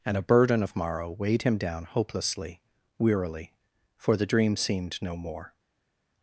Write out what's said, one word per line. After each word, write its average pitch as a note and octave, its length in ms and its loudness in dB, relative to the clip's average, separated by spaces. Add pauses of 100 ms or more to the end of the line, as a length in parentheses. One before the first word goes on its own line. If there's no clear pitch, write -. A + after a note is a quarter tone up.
And G2+ 120 0
a G2 40 0
burden A#2+ 420 4
of G2 140 -4
morrow E2 360 -4
weighed G#2 320 -2
him A2+ 140 2
down E2+ 280 -6
hopelessly, F#2 760 -6 (360)
wearily, F2+ 560 0 (440)
for - 180 2
the G2+ 100 0
dream A2 300 4
seemed F#2 460 -4
no F2 160 -4
more. E2 360 -10 (680)